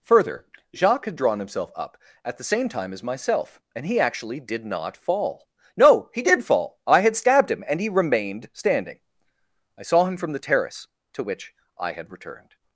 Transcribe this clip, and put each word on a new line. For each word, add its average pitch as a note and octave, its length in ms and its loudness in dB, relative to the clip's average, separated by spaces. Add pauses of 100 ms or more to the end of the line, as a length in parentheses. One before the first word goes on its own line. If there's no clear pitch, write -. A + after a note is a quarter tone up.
Further, B2+ 420 2 (280)
Jacques A3 320 2
had F#3 100 -8
drawn A2+ 240 0
himself G2 360 -6
up D#2+ 220 -8 (280)
at B2 120 -6
the B2 60 -14
same B3 260 -2
time F#2+ 240 -6
as F#2+ 100 -12
myself; C3 580 -4 (140)
and B2+ 100 -10
he A3+ 140 -2
actually B2 400 -4
did A2+ 260 -8
not F2+ 320 -6
fall. - 500 -4 (300)
No, A#3+ 360 6
he A#3+ 80 -6
did B3+ 220 2
fall! - 420 0
I D#3 160 6
had A3 140 2
stabbed B3+ 360 4
him; G2 160 -4
and D3 120 -2
he G#3+ 100 -4
remained B2 640 0
standing! A#2 460 -4 (760)
I G#2 60 -16
saw E3+ 220 4
him F#3 120 -4
from E3 160 -6
the C#3 60 -6
terrace, - 480 -2 (260)
to C3 100 -8
which G2 300 -8 (240)
I F2 160 -6
had E2 180 -14
returned. - 440 -18 (200)